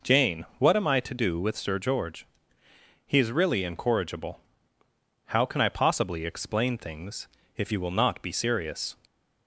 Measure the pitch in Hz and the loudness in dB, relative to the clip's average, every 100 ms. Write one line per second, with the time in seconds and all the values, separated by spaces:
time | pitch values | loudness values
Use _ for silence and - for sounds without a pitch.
0 | - 135 120 80 80 - 139 208 175 135 | 4 4 4 -2 -12 2 4 4 2 0
1 | - 127 107 85 101 - - 98 127 135 | -2 -2 0 2 -2 -4 -4 -2 0 -2
2 | 82 - - _ _ _ _ - - _ | -4 -10 -20 _ _ _ _ -20 -20 _
3 | _ 143 113 131 185 110 90 85 120 110 | _ 2 4 2 2 2 -2 -2 2 2
4 | 87 80 82 - _ _ _ _ _ _ | 0 -6 -8 -10 _ _ _ _ _ _
5 | _ _ - 113 127 143 113 - 147 - | _ _ -2 0 0 2 0 2 0 2
6 | 90 82 82 - - 107 123 120 82 78 | -2 -2 -6 -8 -2 0 0 -4 -8 -10
7 | 92 - - _ _ - 101 104 87 95 | -10 -12 -16 _ _ -8 -2 -2 0 2
8 | 120 90 113 - 117 113 80 76 - - | 2 0 -8 -4 -2 -2 -4 -6 -10 -12
9 | _ _ _ _ | _ _ _ _